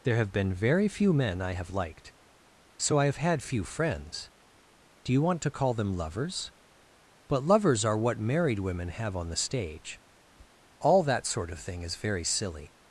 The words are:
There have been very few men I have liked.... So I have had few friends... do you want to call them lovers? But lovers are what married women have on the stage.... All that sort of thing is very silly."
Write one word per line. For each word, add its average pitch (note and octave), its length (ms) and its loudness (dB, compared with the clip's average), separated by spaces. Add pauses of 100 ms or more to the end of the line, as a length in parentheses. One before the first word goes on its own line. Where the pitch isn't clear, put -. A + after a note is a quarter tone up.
There A#2+ 120 2
have A2 160 2
been G2 220 0
very C3 340 2
few G3 260 2
men A2 280 2
I F#2 120 -2
have F2+ 160 -6
liked.... F#2 440 -6 (680)
So - 180 2
I C#3+ 80 4
have C#3+ 120 0
had D#3 260 0
few G#2+ 200 -2
friends... E2+ 680 -6 (720)
do B2 100 0
you C3+ 80 4
want E3+ 220 0
to D3 80 -2
call C3 220 0
them G#2 200 0
lovers? F2+ 580 -6 (760)
But C3+ 160 0
lovers E3 420 4
are A2 120 2
what A2+ 220 0
married B2 400 0
women F2+ 300 -2
have G#2 260 -6
on E2+ 140 -4
the E2 60 -6
stage.... E2 680 -6 (760)
All F3 240 6
that C3+ 240 0
sort E2+ 240 -4
of E2+ 80 -10
thing F2 240 -10
is E2+ 120 -6
very G2+ 280 -2
silly." D#2 500 -4 (160)